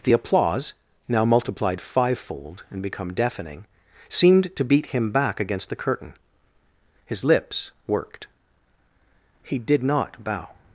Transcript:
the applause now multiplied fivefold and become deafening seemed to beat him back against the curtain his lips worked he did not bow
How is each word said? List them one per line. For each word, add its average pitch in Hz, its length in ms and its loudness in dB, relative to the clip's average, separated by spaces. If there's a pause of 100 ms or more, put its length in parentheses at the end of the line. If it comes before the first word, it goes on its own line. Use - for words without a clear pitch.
the 117 100 4
applause 120 600 2 (340)
now 113 180 2
multiplied 117 560 0
fivefold 95 880 -4
and 95 120 -10
become 95 320 -8
deafening 92 520 -4 (420)
seemed 185 480 4
to 143 80 -2
beat 139 260 2
him 113 240 -2
back 127 280 0
against 95 300 -4
the - 60 -6
curtain 76 380 -6 (920)
his 123 200 -4
lips - 480 0 (140)
worked - 420 -4 (1120)
he - 160 -4
did 123 260 0
not 135 400 -2
bow 98 320 -8 (180)